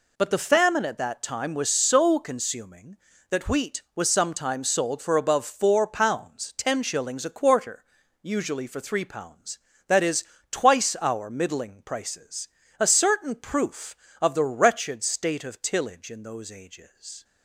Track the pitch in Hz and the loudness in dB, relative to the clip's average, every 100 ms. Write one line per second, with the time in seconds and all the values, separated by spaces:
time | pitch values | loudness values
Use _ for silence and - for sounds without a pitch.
0 | _ _ 196 196 - 311 359 330 160 117 | _ _ 0 0 2 4 4 2 -2 -4
1 | 123 117 - 120 143 147 143 - - 262 | -6 -6 -8 -6 -4 -2 -2 0 4 4
2 | 339 311 - 127 - 123 98 87 120 196 | 6 2 -2 -6 -6 -6 -12 -20 -20 -20
3 | _ _ _ 185 - 285 202 - _ - | _ _ _ -4 0 0 0 -8 _ -2
4 | 170 - 170 160 139 131 131 - 120 143 | 2 2 2 -2 -4 -2 -2 -2 -2 -4
5 | - 156 139 147 - - 202 208 214 - | 2 2 4 2 0 0 4 4 2 2
6 | 220 165 - - - - 262 269 - 147 | 2 2 -6 -14 -12 -4 -2 0 -2 -4
7 | 127 127 156 - 277 254 - 101 _ _ | -4 -8 -10 2 4 4 2 -16 _ _
8 | _ _ 170 214 165 139 127 139 - 202 | _ _ -4 -4 -2 -4 -6 -10 -4 -4
9 | 180 113 87 80 - - _ _ _ 190 | -4 -10 -14 _ -14 -14 _ _ _ 4
10 | 170 156 - _ _ - 247 269 - - | 4 0 -6 _ _ 4 6 6 2 -2
11 | 151 113 104 123 165 147 113 98 - 120 | -2 -2 -4 -4 -2 -2 -6 -12 -10 -8
12 | 98 87 - - - _ _ _ 208 - | -8 -12 -12 -12 -12 _ _ _ 2 4
13 | 370 415 294 233 - 285 214 - - - | 4 2 -2 -8 -4 -2 -2 -4 -16 -18
14 | _ _ 165 143 143 120 214 226 - 120 | _ _ 0 2 -2 4 4 4 -10 -6
15 | - - 170 151 135 - - 185 127 87 | -6 -2 -4 -4 -8 -10 -4 -2 -4 -10
16 | - 113 110 113 104 101 92 - - _ | -14 -14 -12 -12 -12 -16 -18 -20 -20 _
17 | - - _ _ | -18 -18 _ _